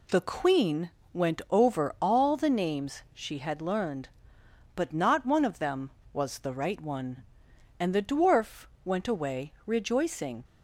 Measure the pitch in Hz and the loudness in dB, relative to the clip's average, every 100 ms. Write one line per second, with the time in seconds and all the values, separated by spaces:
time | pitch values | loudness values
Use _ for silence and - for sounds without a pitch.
0 | - 190 - - 359 370 190 151 175 _ | 2 0 0 2 4 6 4 0 -4 _
1 | - 175 170 160 - 196 247 190 143 - | -10 0 0 0 0 4 4 4 -2 0
2 | 180 240 285 294 311 240 170 147 139 - | 2 4 4 2 2 2 0 -2 -6 -10
3 | - - - 143 151 151 165 214 175 135 | -18 -16 -10 -6 -6 -4 -2 -2 -2 -6
4 | 131 - - - - - - - 175 156 | -12 -18 -20 -20 -20 -20 -14 -6 -4 2
5 | 196 - 247 311 269 - 151 135 135 - | 2 2 2 2 2 0 -4 -4 -10 -14
6 | - 139 139 - 139 127 156 202 156 135 | -10 -4 -4 -4 -8 -4 -4 -4 -6 -6
7 | 127 123 - - - - - - 175 196 | -6 -10 -16 -20 -20 -20 -20 -4 -2 0
8 | 202 285 370 277 214 - - - 180 185 | -2 2 4 4 0 -14 -20 -14 -4 -4
9 | 214 202 143 131 143 - - 226 202 240 | -2 -4 -2 -4 -8 -12 -4 -4 0 -2
10 | 320 - 143 120 135 _ | -2 -4 -8 -8 -14 _